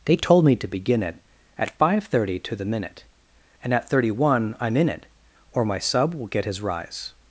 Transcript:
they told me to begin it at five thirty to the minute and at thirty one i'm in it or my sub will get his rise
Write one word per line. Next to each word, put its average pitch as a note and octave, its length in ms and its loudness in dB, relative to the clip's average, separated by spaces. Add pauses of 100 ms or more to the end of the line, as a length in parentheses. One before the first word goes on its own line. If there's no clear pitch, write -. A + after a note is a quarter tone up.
they D#3+ 100 4
told F3 300 6
me C3+ 100 6
to - 120 -8
begin G2+ 360 -2
it E2+ 120 -4 (420)
at - 200 -4
five F#3+ 280 2
thirty G2 340 -2
to - 160 -8
the G2+ 100 -8
minute G#2 380 -6 (600)
and B2+ 80 -2
at B2 160 0
thirty A#2+ 240 2
one A#2 480 0
i'm A2+ 160 -2
in D#3 140 4
it - 160 -8 (480)
or B2 100 0
my G2+ 140 -2
sub D3 380 -2
will B2+ 120 -8
get G2+ 180 -2
his F#2+ 140 -6
rise F2 540 -8 (160)